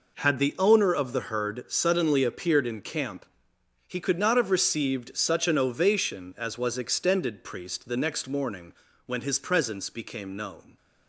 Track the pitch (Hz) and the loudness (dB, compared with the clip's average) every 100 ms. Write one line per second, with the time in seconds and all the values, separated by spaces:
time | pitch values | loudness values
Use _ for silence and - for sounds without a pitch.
0 | _ - 147 135 143 - 196 220 196 170 | _ 0 2 4 0 2 6 6 6 2
1 | 131 120 - 110 104 113 - - 170 175 | 0 -2 -2 -2 -2 -4 -4 0 2 2
2 | 160 143 123 - 175 147 120 110 - 151 | 4 4 2 0 2 2 2 -6 -6 -6
3 | 127 90 - _ _ _ _ _ _ 180 | -6 -8 -16 _ _ _ _ _ _ -4
4 | - 170 208 247 190 180 - 156 139 131 | -2 2 4 4 2 2 2 2 0 -2
5 | 120 - - 165 - 151 131 120 190 208 | -4 -4 0 0 2 2 0 2 2 2
6 | - 98 90 92 113 113 123 120 117 - | -2 -6 -12 -8 -8 -2 -2 -2 -4 0
7 | 175 196 139 101 - 101 90 - - 120 | 2 2 0 -6 -10 -10 -8 -10 -4 -2
8 | 156 151 131 143 135 95 85 _ _ _ | -2 -4 -4 -4 -4 -6 -14 _ _ _
9 | - 123 123 135 - 180 117 101 - 117 | -8 -6 -2 -4 2 0 2 -4 -8 -10
10 | - 113 98 98 104 80 - - _ _ | -10 -10 -8 -8 -8 -10 -20 -20 _ _